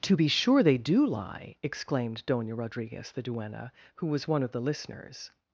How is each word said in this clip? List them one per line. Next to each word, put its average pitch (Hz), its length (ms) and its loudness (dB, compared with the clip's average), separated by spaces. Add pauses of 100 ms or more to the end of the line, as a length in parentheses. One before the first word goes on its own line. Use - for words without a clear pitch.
"To - 140 4
be 156 120 4
sure 254 360 4
they 139 140 8
do 160 280 4
lie!" 104 560 -6
exclaimed 120 640 -4
Dona 117 300 0
Rodriguez, 113 560 -8
the 131 100 -6
duenna, 113 500 -8 (240)
who 175 120 -4
was 147 200 -2
one 156 140 2
of 123 100 -2
the 120 100 -4
listeners. - 680 -6 (240)